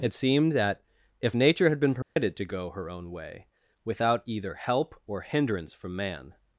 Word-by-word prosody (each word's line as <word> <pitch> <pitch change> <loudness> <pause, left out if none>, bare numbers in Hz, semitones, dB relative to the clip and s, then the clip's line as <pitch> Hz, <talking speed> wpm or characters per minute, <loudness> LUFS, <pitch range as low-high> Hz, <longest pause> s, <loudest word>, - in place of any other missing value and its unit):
It 120 -5 0
seemed 140 +7 +3
that 100 -6 +1 0.4
if 120 - 0
Nature 155 +7 +6
had 150 -2 0
been 140 -2 +3
permitted 130 +1 -2
to 100 - -4
go 90 -2 -7
her 95 -4 -9
own 90 -1 -11
way, 90 - -13 0.4
without 115 +1 +2
either 105 -4 -6
help - - -1
or - - -6
hindrance 105 - -1
from 90 -1 -11
man. 90 -9 -6
110 Hz, 180 wpm, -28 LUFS, 90-135 Hz, 0.4 s, Nature